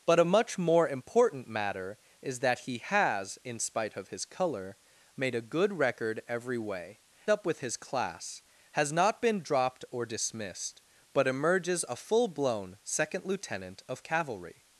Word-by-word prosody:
But 170 0 +7
a 170 - +9
much 215 +7 +4
more 170 -2 +6
important 140 - +2
matter 100 -3 -4 0.2
is 130 -3 -5
that 125 -2 +3
he 125 -2 -6
has, 100 - +2
in 120 -3 -9
spite - - -1
of - - -10
his - - -5
color, 100 - -3 0.4
made 130 -2 -1
a 115 - -1
good 165 - +1
record 110 - 0
every 120 +1 -3
way, 105 -1 -7 0.3
up 210 -2 +3
with 160 - 0
his 120 -6 -3
class, - - -5 0.3
has 150 0 +2
not 200 +8 +4
been 225 -4 +3
dropped 130 -3 0
or 120 -2 -3
dismissed, 110 -4 -4 0.3
but 135 -1 +4
emerges 170 +6 +2
a 120 - -5
full 225 - +3
blown 115 - -2
Second 155 - 0
Lieutenant 100 - -6
of 130 - -8
Cavalry. 160 - -3
130 Hz, 160 wpm, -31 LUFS, 110-175 Hz, 0.4 s, a